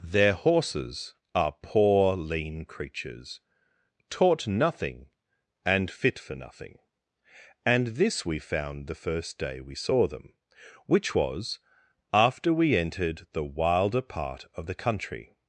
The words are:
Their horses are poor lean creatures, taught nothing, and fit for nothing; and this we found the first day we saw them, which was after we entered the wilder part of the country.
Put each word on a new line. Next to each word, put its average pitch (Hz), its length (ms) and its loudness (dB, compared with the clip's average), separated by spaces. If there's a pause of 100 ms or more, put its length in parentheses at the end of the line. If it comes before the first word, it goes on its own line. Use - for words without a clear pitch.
Their 101 300 4
horses 85 800 -2 (220)
are 78 260 2
poor 98 560 4
lean 80 480 -6
creatures, 64 760 -12 (680)
taught 180 380 2
nothing, 95 580 -2 (580)
and 95 280 2
fit - 260 0
for - 180 -12
nothing; - 440 -16 (880)
and 123 220 4
this 139 380 0
we 80 140 -2
found 73 480 -6
the - 140 -8
first 82 360 -4
day 67 240 -6
we 69 140 -14
saw 123 320 2
them, - 260 -12 (540)
which 190 280 2
was 78 460 -2 (540)
after 123 400 4
we 160 240 4
entered 82 560 -2
the 78 100 -2
wilder 87 580 2
part 69 440 -8 (100)
of 82 120 -8
the 92 60 -6
country. 90 600 -6 (140)